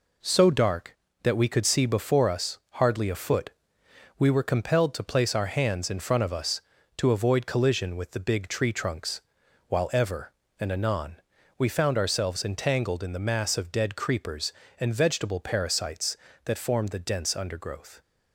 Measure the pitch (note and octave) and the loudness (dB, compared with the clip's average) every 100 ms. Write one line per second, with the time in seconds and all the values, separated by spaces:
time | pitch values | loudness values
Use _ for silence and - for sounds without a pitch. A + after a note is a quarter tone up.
0 | _ _ - - F#3 C#3+ A2 E2+ - _ | _ _ -2 6 6 6 2 0 -8 _
1 | _ _ B2 A2 A#2+ B2 G#2 - B2+ A2 | _ _ -2 2 2 2 2 2 2 2
2 | - C#3+ A2+ F2 - - _ - B2 A2 | 2 4 4 0 -6 -10 _ 2 2 4
3 | G#2 F2 - A2+ - _ _ _ _ - | -2 -4 0 -2 -2 _ _ _ _ -20
4 | - _ C#3 C3+ - B2 - E3 E3 - | -20 _ 2 4 2 -2 2 2 2 -2
5 | - B2+ A#2+ A2 G2 - B2+ F#2 F2 F#2+ | -2 0 2 0 0 0 0 0 -4 -6
6 | - B2 G2 E2+ - - _ _ _ - | 0 0 2 -2 -4 -6 _ _ _ 0
7 | C3 G#2+ A#2+ B2+ B2 B2 C3 A#2+ F#2 F2 | 2 4 4 2 0 2 2 2 -4 -6
8 | F2+ - F2+ A2 F#2 - B2 A2 F#2+ D#2+ | -8 -6 -2 -2 -2 -2 -2 -2 -4 -6
9 | - - _ _ _ _ _ F2 F2+ B2 | -8 -10 _ _ _ _ _ 0 2 0
10 | A2 E2 - _ _ _ G2 F#2 A2 G2 | 0 -4 -10 _ _ _ -4 0 0 -2
11 | D2 E2 _ _ _ _ B2+ - D3 A#2 | -4 -12 _ _ _ _ -2 2 0 2
12 | F#2+ - F#2+ F2+ G#2 F#2+ C#3+ C3 G#2 F2+ | 0 0 -2 -2 -4 -2 0 0 0 -4
13 | F#2 F2+ G#2 A2+ G#2+ - F2+ A2+ A2 - | -4 -4 -2 -2 -2 -4 -2 -2 -2 -2
14 | - C3+ - D2+ - - - _ A#2+ A2+ | -2 -2 -4 -6 -8 -8 -20 _ -4 2
15 | E3 - G2+ F#2 - G#2+ F2 - F2 D#2+ | 2 2 -2 -4 -2 -2 0 -2 -4 -6
16 | - - - - - A2+ - A#2+ G#2+ G2 | -6 -6 -18 -12 -6 -4 0 0 0 -4
17 | F2 F#2+ E2+ - F#2 E2+ - C2+ - - | -4 -4 -2 -4 -6 -8 -10 -12 -16 -20
18 | _ _ _ | _ _ _